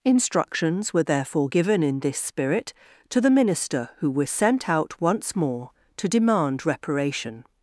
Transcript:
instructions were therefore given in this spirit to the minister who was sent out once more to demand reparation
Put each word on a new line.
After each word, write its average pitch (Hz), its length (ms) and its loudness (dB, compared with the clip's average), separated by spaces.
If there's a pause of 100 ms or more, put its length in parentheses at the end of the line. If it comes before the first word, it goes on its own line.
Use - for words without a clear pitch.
instructions 196 920 0
were 165 80 4
therefore 139 460 0
given 175 360 2
in 139 160 0
this 139 180 -2
spirit 151 560 -4 (360)
to 247 100 0
the 247 100 4
minister 196 680 2
who 151 120 0
was 139 200 0
sent 240 400 0
out 160 320 -2
once 170 340 -2
more 123 360 -4 (260)
to - 100 -4
demand 190 580 2
reparation 139 800 -4 (180)